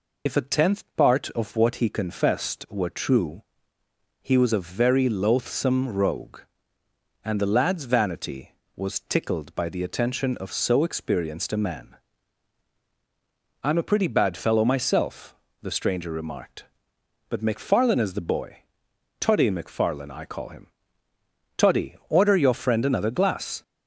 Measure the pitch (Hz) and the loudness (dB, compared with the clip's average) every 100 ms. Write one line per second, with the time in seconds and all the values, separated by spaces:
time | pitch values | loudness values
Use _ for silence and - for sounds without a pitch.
0 | _ _ 135 143 131 - 175 202 - - | _ _ -2 -2 0 2 2 0 -4 2
1 | 139 135 - 117 113 113 117 - 117 - | 4 4 0 -4 -2 2 2 2 -2 0
2 | 90 - 139 92 - - - 101 87 - | -4 0 0 0 -6 -10 -10 -4 -4 -4
3 | - 127 80 87 _ _ _ _ _ _ | 0 2 2 -8 _ _ _ _ _ _
4 | _ _ - 131 123 107 85 92 123 131 | _ _ 0 2 4 2 -2 0 2 4
5 | 131 101 101 127 - - 131 127 131 98 | 2 2 2 2 0 -2 0 0 0 0
6 | 98 65 57 - _ _ _ _ _ _ | 0 0 -8 -20 _ _ _ _ _ _
7 | _ _ 110 107 101 110 147 180 131 120 | _ _ -4 -2 2 2 0 -4 0 2
8 | 104 82 - 67 - _ _ - 98 - | 2 -2 -8 -8 -12 _ _ -6 -6 -6
9 | _ 165 - 82 76 - 85 90 90 - | _ -2 0 -4 -4 -6 -4 -4 -6 -2
10 | 123 123 131 123 95 - - 123 170 - | -2 -2 -4 -4 -6 -6 0 2 0 -4
11 | - 95 80 80 - 107 101 71 57 - | -2 -2 -2 -6 -4 -2 -2 -4 -12 -20
12 | _ _ _ _ _ _ _ _ _ _ | _ _ _ _ _ _ _ _ _ _
13 | _ _ _ _ _ _ 139 165 160 208 | _ _ _ _ _ _ 0 0 0 0
14 | 175 113 98 90 113 110 113 135 - 185 | 2 2 2 0 2 4 4 2 2 0
15 | 82 - - _ _ _ 98 - 104 92 | 0 -6 -20 _ _ _ -8 -2 -2 -2
16 | 85 80 78 69 62 - - _ _ _ | -4 -6 -6 -10 -12 -20 -20 _ _ _
17 | _ _ _ 113 110 104 - 214 254 156 | _ _ _ -2 -2 -4 2 2 4 2
18 | 104 90 82 78 57 - _ _ _ _ | 0 -2 -2 -2 -4 -16 _ _ _ _
19 | _ _ - 208 120 90 - - 92 76 | _ _ 0 4 2 0 -6 -2 -2 -2
20 | 71 69 78 - 65 73 50 _ _ _ | -8 -12 -10 -8 -10 -12 -20 _ _ _
21 | _ _ _ _ _ - 202 135 73 - | _ _ _ _ _ 2 4 4 -2 -10
22 | _ 156 196 190 139 120 - 113 135 107 | _ 2 4 4 2 2 0 0 0 0
23 | 104 127 190 - - - _ _ | 0 0 -2 -2 -8 -12 _ _